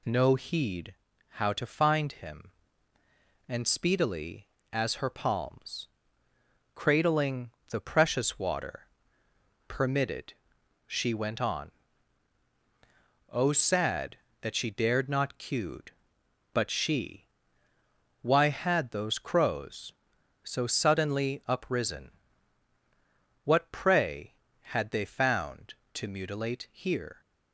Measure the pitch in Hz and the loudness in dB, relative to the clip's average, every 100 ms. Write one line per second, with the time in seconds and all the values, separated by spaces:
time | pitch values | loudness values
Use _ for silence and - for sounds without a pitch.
0 | - 120 131 131 - 165 123 87 78 - | 0 4 6 4 2 -2 0 -4 -8 -18
1 | _ _ _ - 104 104 117 - 151 156 | _ _ _ -2 0 0 -6 2 4 4
2 | 147 - 82 76 - _ _ _ _ _ | 0 -6 -12 -12 -16 _ _ _ _ _
3 | _ _ _ _ - 120 120 - 175 185 | _ _ _ _ -6 -4 -2 0 2 2
4 | 139 85 80 101 _ _ _ 113 113 - | 0 0 -6 -10 _ _ _ -2 -2 -2
5 | 135 - 131 98 73 - - - - _ | -4 0 0 0 -2 -12 -16 -14 -16 _
6 | _ _ _ _ _ _ _ - - 147 | _ _ _ _ _ _ _ 0 2 4
7 | 165 156 143 131 120 _ _ - - 156 | 4 2 0 -4 -10 _ _ -8 0 2
8 | 156 - 113 - 92 71 67 - _ _ | 4 2 -4 -2 -2 -2 -6 -14 _ _
9 | _ _ _ _ _ _ _ - 131 139 | _ _ _ _ _ _ _ -2 0 0
10 | 127 69 - - _ _ _ _ _ - | 0 -4 -10 -20 _ _ _ _ _ -2
11 | 123 110 107 113 120 80 71 _ _ _ | -2 0 -2 -2 -2 -2 -8 _ _ _
12 | _ _ _ _ _ _ _ _ _ _ | _ _ _ _ _ _ _ _ _ _
13 | _ _ _ 120 139 147 - 180 151 82 | _ _ _ 2 2 4 2 2 2 -2
14 | 67 - _ _ 113 - 117 104 113 123 | -6 -12 _ _ -6 -4 -4 0 2 2
15 | 131 143 139 - - 127 90 64 - _ | 0 -2 -2 -6 -6 -4 -4 -8 -14 _
16 | _ _ _ _ _ 117 107 - - 147 | _ _ _ _ _ -2 0 -2 0 -2
17 | - - _ _ _ _ _ _ _ _ | -4 -12 _ _ _ _ _ _ _ _
18 | _ _ 117 139 147 143 175 175 127 104 | _ _ 2 6 6 2 0 0 0 -4
19 | 107 - - 175 139 73 69 - - _ | -4 -6 2 4 4 2 -8 -14 -16 _
20 | _ _ _ _ - - 120 - 156 156 | _ _ _ _ -8 -4 -2 2 4 4
21 | 151 139 139 139 - 127 - 123 113 82 | 2 0 0 -4 -4 -4 -2 -2 -2 -6
22 | - _ _ _ _ _ _ _ _ _ | -14 _ _ _ _ _ _ _ _ _
23 | _ _ _ _ - 165 - - 190 180 | _ _ _ _ 4 4 2 -2 4 4
24 | 92 71 - _ _ _ - 120 110 110 | 2 -6 -12 _ _ _ -4 -4 0 -2
25 | 101 - 131 110 73 69 - - _ - | -4 0 2 2 -2 -10 -20 -20 _ -8
26 | 104 95 92 104 113 123 - - 180 143 | -6 -6 -6 -4 -4 -6 -10 -8 -4 -4
27 | 78 - _ _ _ | -4 -16 _ _ _